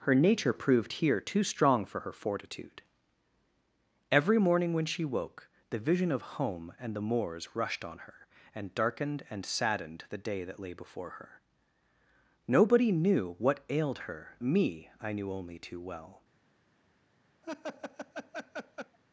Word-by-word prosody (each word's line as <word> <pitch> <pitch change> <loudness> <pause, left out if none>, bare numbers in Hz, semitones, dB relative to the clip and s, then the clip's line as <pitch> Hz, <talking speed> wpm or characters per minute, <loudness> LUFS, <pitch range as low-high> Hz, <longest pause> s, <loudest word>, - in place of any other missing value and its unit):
Her 135 - +4
nature 195 +11 +5
proved 120 -4 +2
here 155 +1 +2
too 205 +1 0
strong 130 - +4
for - - -7
her - - -8
fortitude. - - -8 1.3
Every 155 +11 +6
morning 175 -3 +3
when 160 -1 0
she 160 +1 -2
woke, 140 - -5 0.2
the - - -3
vision 170 - +1
of 130 -6 -5
home 85 -2 -4
and 115 -3 -7
the 105 - -5
moors 105 -7 -3
rushed - - -3
on - - -12
her, - - -19 0.3
and 100 -4 -9
darkened 135 +7 -1
and 100 -3 -8
saddened 80 0 -2
the 105 - -7
day 100 -2 -5
that 95 +3 -12
lay 95 -3 -9
before - - -12
her. - - -17 1.1
Nobody 235 +2 +6
knew 160 - +2
what 140 +6 +1
ailed 145 -2 -2
her - - -13
me 125 - +1
I 110 -2 -5
knew 100 -2 -5
only 85 -3 -10
too 85 - -12
well. 90 0 -13
120 Hz, 140 wpm, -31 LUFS, 95-160 Hz, 1.3 s, Every